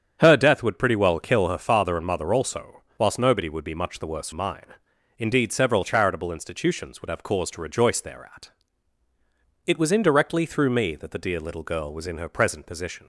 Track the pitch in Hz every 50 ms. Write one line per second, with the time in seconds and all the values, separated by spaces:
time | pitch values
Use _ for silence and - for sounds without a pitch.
0 | _ _ _ - - 165 156 123 - 147 139 - - 110 95 _ - 123 113 101
1 | 101 90 85 80 - - 131 110 92 85 90 85 - - 117 107 95 95 87 82
2 | 82 90 90 78 80 82 107 135 127 - - - - - - - _ _ _ _
3 | 113 101 - - 120 131 123 101 85 78 73 80 73 82 80 82 90 - - -
4 | 104 80 80 73 71 - 78 78 95 98 82 - - - - _ _ _ _ _
5 | _ _ _ _ 117 110 110 131 117 104 - - 131 123 117 98 90 - - 113
6 | 104 95 87 80 90 87 85 82 - - 90 - - - 170 - - - - -
7 | - - 82 - _ - 107 92 85 - - - 82 76 - - 120 117 - -
8 | - 76 65 62 - - - - - - _ _ _ _ _ _ _ _ _ _
9 | _ _ _ _ _ _ _ _ _ _ _ _ _ - 170 160 160 151 190 226
10 | 214 165 139 143 156 - - 165 165 - - - 143 131 123 120 110 85 76 71
11 | - - - 90 - 95 87 82 78 80 76 82 78 - 85 80 76 73 76 82
12 | 80 90 82 80 85 80 - - 117 101 - 80 - - - 80 90 85 - -
13 | -